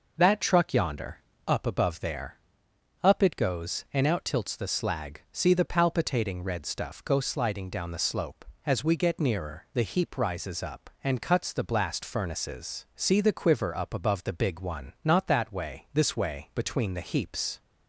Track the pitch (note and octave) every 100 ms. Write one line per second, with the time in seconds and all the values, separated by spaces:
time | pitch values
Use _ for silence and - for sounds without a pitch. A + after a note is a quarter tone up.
0 | _ - F3+ G#3 - F3 - A#2 E2+ D2
1 | - - _ _ - C3 B2 G#2+ F#2 E2
2 | F2 C#2+ C2+ - _ _ _ _ _ _
3 | F#3 - F#3 - G2+ F2 E2 - - C#3
4 | C#3+ E3+ - C3 - - G2 - G#2+ D#2+
5 | D2+ D2+ _ - F3+ F3 E3 F3 E3+ F3
6 | - B2 G#2 F2+ F#2 F2 - - D2+ -
7 | - C#3 - - A#2 G2+ F#2 F#2 E2+ E2+
8 | - A2 D2+ - - - - B2 D3+ E3
9 | F3 - C#3 G2+ D2+ D#2 _ B2 A2 F3+
10 | E3+ - G#2 F2 - E2+ E2 - - _
11 | C#3 B2+ - F3+ - - G2 A2+ F2+ -
12 | - A2+ F#2 D#2 - B1+ - - - -
13 | - G3+ G#3 - E3+ C#3+ F#2+ E2+ F2+ G2+
14 | G2+ G2 - F2 G#2 E2+ F#2 D#2 C2+ -
15 | D#3 F3 - C3+ A2+ F#2+ D#2 C3+ _ D3+
16 | D3 - F2 D2 - - - - G#2 F2+
17 | - D3+ F2+ - - - _ _